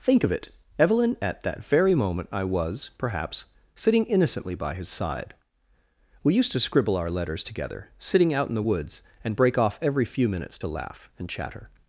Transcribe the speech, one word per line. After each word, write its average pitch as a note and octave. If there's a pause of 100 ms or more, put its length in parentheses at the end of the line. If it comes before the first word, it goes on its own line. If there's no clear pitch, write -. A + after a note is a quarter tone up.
"Think -
of G2
it, - (300)
Evelyn A#3
at -
that -
very F#3
moment F#2
I G2
was, F#2
perhaps, F2 (300)
sitting A3
innocently C3+
by D2
his F#2
side. - (880)
We D3
used A#3
to C3
scribble G#2+
our E2+
letters E2+
together, -
sitting F3
out C#3
in A#2+
the G#2+
woods, G2 (220)
and A2
break B2+
off G#2+
every C#3
few B2+
minutes F#2
to F#2+
laugh -
and F2
chatter. - (200)